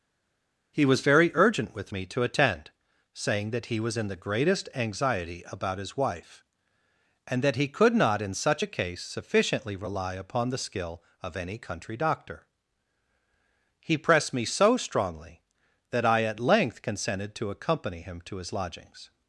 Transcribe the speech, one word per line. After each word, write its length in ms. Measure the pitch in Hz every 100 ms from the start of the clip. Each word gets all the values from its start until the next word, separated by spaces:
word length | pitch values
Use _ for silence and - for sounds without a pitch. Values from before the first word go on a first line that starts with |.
| _ _ _ _ _ _ _
He 100 | -
was 280 | 139 131 147
very 180 | 147 170
urgent 380 | - 214 208 107
with 220 | 104 92
me 140 | 98 92
to 160 | -
attend, 480 | 123 - 135 82 - _ _ _ _
saying 380 | - - 104 104
that 160 | 117 -
he 120 | 113
was 200 | 113 113
in 100 | 107
the 160 | 92
greatest 460 | 101 107 151 190 -
anxiety 680 | 135 113 98 135 104 85 87 -
about 260 | 98 98 95
his 200 | 95 -
wife, 460 | 131 87 - - _ _ _ _ _ _ _ _ -
and 160 | 127
that 120 | 139 131
he 200 | 143 -
could 180 | 226
not 280 | 233 131 104
in 100 | 101
such 320 | 95 151 151
a 120 | -
case 280 | - 90 90
sufficiently 760 | - - - 220 214 127 107
rely 380 | 98 92 98 92
upon 360 | 92 95 123 123
the 140 | 127
skill 380 | - 101 85 82 _ _
of 120 | 92
any 220 | 92 87 104
country 400 | - 82 - 113
doctor. 480 | 156 139 - 76 _ _ _ _ _ _ _ _ _ _ _ _ _ _
He 180 | - 156
pressed 340 | - 160 -
me 140 | 131
so 320 | 110 - 202 247
strongly, 640 | - 127 95 80 80 80 _ _ _ _ _
that 160 | 123
I 160 | 113 113
at 180 | 110 107
length 440 | 123 220 139 -
consented 500 | - 101 - 95 104
to 160 | - 107
accompany 540 | 98 - 160 107 85
him 180 | 85 87 -
to 80 |
his 180 | 98 90
lodgings. 560 | 104 87 - - - - _